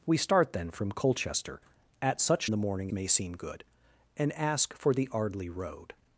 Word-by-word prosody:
We 165 0 +4
start 180 0 +4
then 85 -1 -5
from 100 +3 -5
Colchester 130 +4 -1 0.4
at - - 0
such - - +3
in - - 0
the 110 - 0
morning 95 -2 -3
may 95 -1 -4
seem 90 -2 +3
good, - - -11 0.5
and 150 +1 0
ask 150 -3 +1
for 140 -3 +2
the 135 0 -1
Ardleigh 100 -5 -4
road. 90 +1 -10
105 Hz, 185 wpm, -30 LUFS, 95-145 Hz, 0.5 s, We